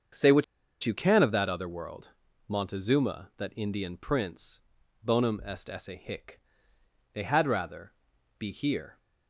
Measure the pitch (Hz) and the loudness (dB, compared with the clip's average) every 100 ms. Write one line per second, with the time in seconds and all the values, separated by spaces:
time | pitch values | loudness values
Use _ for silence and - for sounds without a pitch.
0 | _ - 139 143 - _ _ _ 117 101 | _ 4 6 6 4 _ _ _ -4 0
1 | 180 214 131 101 95 90 90 85 80 78 | 4 6 4 2 0 -2 -6 -8 -10 -14
2 | - _ _ _ - 101 95 98 95 143 | -20 _ _ _ -6 -4 -4 -6 2 2
3 | 120 82 95 - 101 - 104 101 92 87 | 2 -4 -14 -10 -10 -4 -4 -2 -6 -8
4 | - 143 95 - - - _ _ _ _ | -2 -2 -2 -6 -14 -14 _ _ _ _
5 | 110 117 120 104 101 98 - 92 - 90 | 2 2 2 -2 -8 -10 -10 -10 -10 -12
6 | - 92 - - _ _ _ _ _ _ | -10 -12 -12 -20 _ _ _ _ _ _
7 | _ 107 92 147 151 107 82 82 92 _ | _ -8 0 2 2 0 -2 -12 -18 _
8 | _ _ _ _ 107 95 147 101 73 - | _ _ _ _ -8 -4 -2 -2 -6 -20
9 | _ _ | _ _